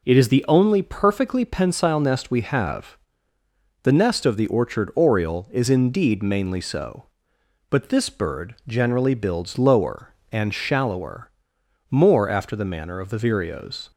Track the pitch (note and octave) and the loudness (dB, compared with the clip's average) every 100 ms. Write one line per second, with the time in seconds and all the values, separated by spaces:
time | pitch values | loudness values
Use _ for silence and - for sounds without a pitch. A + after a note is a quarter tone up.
0 | - B2+ A#2+ C3+ - D#3+ G#3+ G3+ F#3 - | 4 4 6 2 4 4 6 2 -2 0
1 | G3+ G3+ C4 B3+ A#3+ - F#3 E3+ E3+ D3+ | 0 2 -2 -2 -4 0 0 2 0 2
2 | C#3+ C3 - B2 A2 C3+ F2 G#1 - _ | 0 -2 -2 -4 -2 -4 -2 -6 -12 _
3 | _ _ _ _ _ _ _ _ - C#3+ | _ _ _ _ _ _ _ _ 2 4
4 | A#3 - C#3 G#2 A2 A2+ A#2+ - G2 - | 2 2 -2 0 -2 0 -2 -4 -4 2
5 | E3 G2+ E2 E2+ F#2+ A#2 B2 C3 B2+ D#3+ | 2 2 0 -6 -6 -4 2 2 2 2
6 | D3+ G2+ G2+ G2+ F#2 F#2 - E2 C2 - | 0 0 0 -2 -2 -6 -6 -8 -10 -14
7 | _ _ _ _ _ _ _ C#3+ - C4 | _ _ _ _ _ _ _ -4 0 -2
8 | - - E2+ C2+ F#2+ A#2+ - A#2 A#2+ B2 | -2 -6 -6 -6 -12 -16 -6 -2 0 0
9 | C3 B2 G#2 F2 F2 - C3 A#2+ C#2+ - | 0 -2 -2 -4 -6 0 4 4 2 -8
10 | - _ _ A2 G#2 - - C#3 B2+ F#2 | -18 _ _ -4 -4 -4 -2 -2 -2 -6
11 | D2 G1+ - _ _ _ _ _ _ C3 | -10 -14 -20 _ _ _ _ _ _ 4
12 | F3+ C#3 G2+ G2+ - G#2+ G2 E2 D#2+ F#2 | 6 4 2 -2 -4 -6 -4 -6 -8 -10
13 | F#2+ A2 A#2 G#2+ E2 C#2+ - - - | -8 -2 0 0 -4 -10 -12 -14 -16